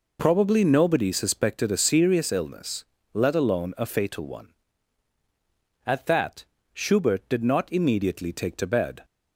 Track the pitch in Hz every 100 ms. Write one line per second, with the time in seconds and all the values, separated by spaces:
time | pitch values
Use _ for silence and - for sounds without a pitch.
0 | _ - 156 175 202 220 190 139 175 156
1 | 95 90 101 - 110 - 110 95 - 156
2 | 175 180 151 95 76 55 - - _ _
3 | _ 104 127 160 127 90 90 - 120 -
4 | 101 - 71 58 55 _ _ _ _ _
5 | _ _ _ _ _ _ _ _ - 135
6 | - 160 85 - - _ _ - - 202
7 | 143 95 _ 120 117 143 - 180 165 107
8 | 95 - 87 85 92 - 92 117 76 64
9 | - _ _